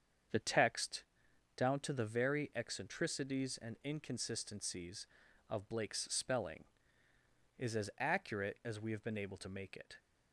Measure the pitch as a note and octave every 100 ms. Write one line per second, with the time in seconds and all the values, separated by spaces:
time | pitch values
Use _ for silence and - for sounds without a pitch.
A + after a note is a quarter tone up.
0 | _ _ _ A2 - - A#2+ - - -
1 | - _ _ _ _ - B2+ C#3 - C3+
2 | A2 A#2 C3 D3 C#3+ A#2 A2+ - F#2+ -
3 | E3 - C#3 C3+ C3+ - A#2 A2 C#3 D3+
4 | - A#2+ - A#2 - G#2 - F#2+ E2+ G#2+
5 | - - - - _ A2 G2+ A2+ G#2+ -
6 | - - - B2+ E2+ D#2+ - _ _ _
7 | _ _ _ _ _ - B2+ A2 G2+ -
8 | C#3 F#3 - G#2 G2+ - A#2+ G#2+ A2 A2
9 | A#2+ G#2+ G2 F#2+ F#2+ G2 F#2+ - - -
10 | _ _ _